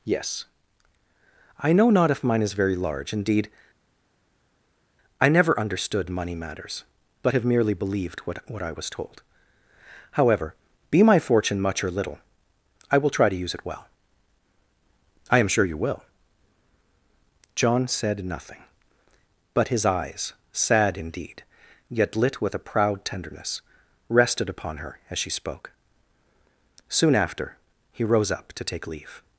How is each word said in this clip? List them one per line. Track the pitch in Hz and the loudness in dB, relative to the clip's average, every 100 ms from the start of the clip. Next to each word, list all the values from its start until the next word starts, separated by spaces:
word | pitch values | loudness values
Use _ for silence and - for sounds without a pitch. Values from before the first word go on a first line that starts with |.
"Yes. | - 87 - - - _ _ _ _ _ _ _ _ _ _ - | -4 -4 -4 -10 -14 _ _ _ _ _ _ _ _ _ _ -4
I | 147 | 2
know | 175 240 | 4 6
not | 196 165 | 6 4
if | 135 | 2
mine | 127 113 | 0 0
is | 104 | 0
very | 95 98 | 0 0
large; | 90 90 69 69 | 2 -2 -4 -6
indeed, | 107 101 107 101 _ _ _ _ _ _ _ _ _ _ _ _ _ _ _ _ _ | -4 0 0 0 _ _ _ _ _ _ _ _ _ _ _ _ _ _ _ _ _
I | 135 | 4
never | 165 165 - | 4 2 0
understood | 107 92 - 104 87 | -2 -4 -4 -4 -4
money | 90 87 | -6 -6
matters, | 85 80 73 - - _ _ _ _ | -8 -10 -12 -14 -16 _ _ _ _
but | 127 | 0
have | 127 | 0
merely | 120 120 107 | 2 2 2
believed | 98 98 101 87 - | 0 -2 -4 -6 -8
what | - - - | -10 -10 -12
what | 110 | -8
I | 85 | -8
was | 78 - | -8 -10
told. | - 78 - _ _ _ _ _ _ - - - | -10 -10 -12 _ _ _ _ _ _ -20 -20 -8
However, | - 123 104 80 _ _ _ _ | 2 4 4 -2 _ _ _ _
be | - | 6
my | 220 185 | 8 6
fortune | - 113 - 101 | 6 2 2 0
much | 98 - | 0 -2
or | 95 | -4
little, | 90 85 73 _ _ _ _ _ _ _ | -4 -6 -10 _ _ _ _ _ _ _
I | 139 | 2
will | 143 | 2
try | - 110 | 2 2
to | |
use | 92 87 | 2 -6
it | - | -8
well." | 90 - - _ _ _ _ _ _ _ _ _ _ _ _ _ - | -10 -12 -14 _ _ _ _ _ _ _ _ _ _ _ _ _ 2
"I | 123 | 2
am | 104 | 4
sure | - | 2
you | 92 78 | 0 0
will." | 123 - _ _ _ _ _ _ _ _ _ _ _ _ _ _ _ | -4 -6 _ _ _ _ _ _ _ _ _ _ _ _ _ _ _
John | - 120 123 127 | 0 2 2 0
said | - 107 104 | -2 -2 -4
nothing; | 92 76 - - - _ _ _ _ _ _ _ _ | -6 -8 -12 -20 -20 _ _ _ _ _ _ _ _
but | - 113 | -2 0
his | 120 | 0
eyes, | 101 92 73 - - - _ | 0 0 -6 -10 -12 -12 _
sad | - - 110 101 | -6 2 4 2
indeed, | 95 80 87 78 - _ _ - _ _ | -2 -10 -10 -12 -16 _ _ -20 _ _
yet | 117 104 | -2 0
lit | 110 113 - | 0 -2 0
with | 104 | -4
a | 101 - | -4 -4
proud | 110 104 98 | 0 0 0
tenderness, | - 95 85 - - - _ _ _ _ _ | -8 -10 -10 -12 -10 -12 _ _ _ _ _
rested | 117 120 - 95 | 4 4 0 -4
upon | 90 87 76 | -6 -10 -8
her | 76 - _ | -12 -16 _
as | 90 | -8
she | - | -6
spoke. | - 85 71 - _ _ _ _ _ _ _ _ _ _ _ _ | -6 -8 -10 -16 _ _ _ _ _ _ _ _ _ _ _ _
Soon | - 160 | 2 4
after, | 117 85 - 73 - _ _ _ | 4 2 -4 -10 -12 _ _ _
he | - | -6
rose | 110 113 101 | 2 2 2
up | 82 - | -4 -8
to | - | -12
take | - 85 | -8 -8
leave. | - 78 - - _ | -10 -12 -14 -20 _